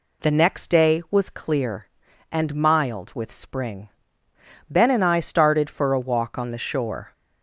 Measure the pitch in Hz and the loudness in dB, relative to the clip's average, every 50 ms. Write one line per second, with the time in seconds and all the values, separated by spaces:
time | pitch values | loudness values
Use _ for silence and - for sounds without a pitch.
0 | _ _ _ _ - 151 147 151 160 190 - - - - 175 165 160 160 160 165 | _ _ _ _ -2 0 2 4 2 2 2 -2 -2 2 4 4 4 4 2 0
1 | 170 _ - 202 196 - _ - - - 156 143 131 117 101 92 - _ _ _ | -2 _ 0 0 0 0 _ -6 -4 -2 -2 0 0 -2 -6 -8 -10 _ _ _
2 | _ _ _ _ _ _ - 160 160 147 143 147 156 156 160 156 143 127 113 98 | _ _ _ _ _ _ -4 -4 -2 -2 -2 0 2 2 4 2 0 -2 -6 -8
3 | 90 - - 127 113 - - - - _ - 131 127 117 104 95 101 - _ _ | -10 -10 -8 -8 -8 -6 -6 -6 -6 _ -6 -6 -4 -4 -6 -10 -14 -18 _ _
4 | _ _ _ _ _ _ _ _ _ - - - _ _ 143 170 226 262 262 220 | _ _ _ _ _ _ _ _ _ -20 -20 -20 _ _ 2 2 4 4 4 2
5 | 190 175 170 170 165 - - 170 156 151 151 151 151 - - - 147 135 135 131 | 2 2 0 0 -2 0 2 4 4 4 4 2 0 -2 -2 -2 0 0 0 -2
6 | 123 131 123 120 117 117 - 131 123 123 117 120 - - - 135 120 110 92 60 | -2 -2 -2 -2 -2 -4 -6 -8 -6 -6 -6 -6 -6 -4 -4 -4 -4 -4 -6 -8
7 | 110 - _ _ _ _ _ _ | -10 -14 _ _ _ _ _ _